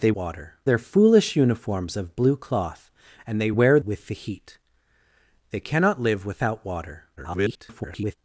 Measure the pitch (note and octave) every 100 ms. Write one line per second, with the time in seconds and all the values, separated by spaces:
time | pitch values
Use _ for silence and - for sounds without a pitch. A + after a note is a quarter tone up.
0 | A2+ G2+ F2 D#2 D2 _ - A#2 - F#3+
1 | G#3+ A3+ - D#3 B2+ A2 - F#2+ F2+ G#2
2 | F2+ - B2+ C#3 - A#2 E2+ - _ _
3 | _ _ - G#2+ A2 G#2 B2 D3 G2+ G#2
4 | - A2 - G2 - _ _ _ _ _
5 | _ _ _ _ _ G2+ - D#3 G#3 G3
6 | A#2 G2+ G2+ F#2+ A#2 - G2 F2 D#2 D2
7 | _ - - F2 G#2 - - - F#2 F2+
8 | G#2 -